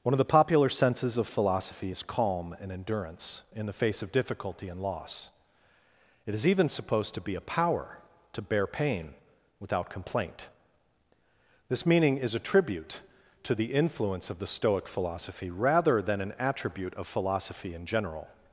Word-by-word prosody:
One 125 - +4
of 135 - +5
the 155 +3 +7
popular 155 -3 +6
senses 125 -2 +2
of 110 - +1
philosophy 95 0 -1
is 90 -1 -5
calm 85 -2 -1
and 100 -1 -9
endurance 95 -2 -5
in 105 -1 -6
the 100 - -5
face 110 0 0
of 110 - -8
difficulty 100 -7 -2
and 90 +1 -11
loss; 95 -5 -6 1.0
it 105 - -5
is 110 +10 +1
even 185 -4 +6
supposed 110 -5 -1
to - - -5
be 100 - -5
a - - -6
power 170 0 0 0.3
to - - -7
bear 105 0 +1
pain 95 - -2 0.4
without - - -3
complaint. - - -5 1.2
This 125 +3 0
meaning 165 -5 +6
is 120 -4 -2
a 115 - 0
tribute 100 - +1 0.4
to - - 0
the 110 +4 -1
influence 120 - 0
of - - -7
the - - -6
Stoic - - +2
philosophy 90 +1 -5
rather 135 - +4
than 100 0 -1
an 100 +2 -5
attribute 110 -8 -3
of - - -9
philosophy 95 -1 -3
in 85 +1 -12
general. 95 -8 -3
105 Hz, 165 wpm, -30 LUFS, 95-130 Hz, 1.2 s, the